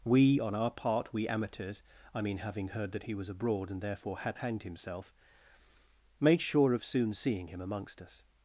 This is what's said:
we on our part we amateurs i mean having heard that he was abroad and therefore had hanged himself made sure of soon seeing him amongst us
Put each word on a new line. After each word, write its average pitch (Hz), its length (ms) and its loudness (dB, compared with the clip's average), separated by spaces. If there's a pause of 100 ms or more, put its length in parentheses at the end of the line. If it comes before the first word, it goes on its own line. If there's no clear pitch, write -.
we 135 360 6
on 107 160 0
our 113 160 0
part - 420 -2
we 110 140 0
amateurs 107 560 -4 (300)
i 113 80 -4
mean 101 180 -2
having 98 300 -4
heard 101 240 -4
that 104 100 -4
he 113 100 -6
was 98 160 -6
abroad 98 400 0
and 95 120 -6
therefore 101 380 -6
had - 180 -4
hanged 117 260 -4
himself 90 500 -10 (1040)
made 160 220 6
sure 139 320 4
of 120 120 0
soon 113 280 0
seeing 98 340 -2
him 90 140 -10
amongst 98 400 -8
us - 220 -18 (220)